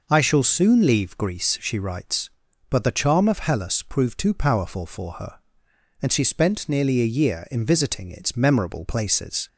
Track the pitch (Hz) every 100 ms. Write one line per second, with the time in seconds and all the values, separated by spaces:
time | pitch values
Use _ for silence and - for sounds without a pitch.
0 | _ 156 147 147 131 - 196 240 175 113
1 | 95 - 101 90 - - - 107 95 90
2 | - - - _ _ _ _ 131 120 -
3 | 143 160 208 214 - 127 90 - - -
4 | 127 - 202 202 139 113 87 95 85 -
5 | 87 - - - _ _ _ _ _ _
6 | 135 - 131 - 170 214 - 143 139 127
7 | 113 123 143 82 - 123 113 - - -
8 | 90 - - 120 135 131 87 - - 117
9 | 104 - - - -